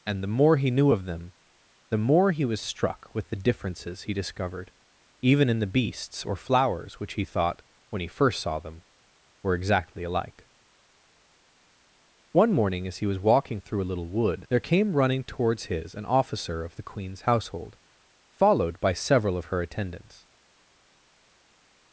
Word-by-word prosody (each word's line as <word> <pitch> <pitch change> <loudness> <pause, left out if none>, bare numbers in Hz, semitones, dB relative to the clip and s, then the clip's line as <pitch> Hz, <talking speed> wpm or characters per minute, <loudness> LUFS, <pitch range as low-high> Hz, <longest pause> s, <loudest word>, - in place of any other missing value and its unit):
And 100 -2 -3
the - - -4
more 145 +9 +6
he 135 -1 +1
knew 140 +3 +5
of 95 -7 +3
them, 85 0 -9 0.6
the 110 - +1
more 160 - +5
he 155 -4 -1
was 110 -4 -2
struck - - -4
with - - -5
the - - -4
differences 95 -4 -3
he 105 - -4
discovered 90 -1 -6 0.5
even 135 +1 +6
in 115 -1 +1
the 105 - 0
beasts 115 +3 -2
or - - -4
flowers - - 0
which - - -8
he - - -2
thought 85 0 -1 0.3
when - - -5
he - - -5
first - - +2
saw 80 - -3
them 80 +2 -13 0.6
were 95 -2 +1
exactly 90 -1 0
alike. 85 0 -5 1.8
One 205 +6 +6
morning 95 - +1
as 95 - -8
he 105 - -3
was 100 -1 -1
walking 110 +2 +3
through 100 0 -4
a 95 - -4
little 90 -2 -5
wood 110 +5 -1
there 125 -1 +2
came 190 +1 +2
running 130 -1 +2
towards 115 -3 -1
his 85 -2 -6
an 105 0 -10
officer 105 -10 0
of 85 0 -13
the - - -11
queen's 95 -2 -11
household, 120 -4 -1 0.5
followed 85 0 +3
by 95 -2 +2
several 105 -1 +2
of 90 - -5
her 90 -2 -2
attendants. 90 0 -9
100 Hz, 165 wpm, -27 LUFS, 90-125 Hz, 1.8 s, more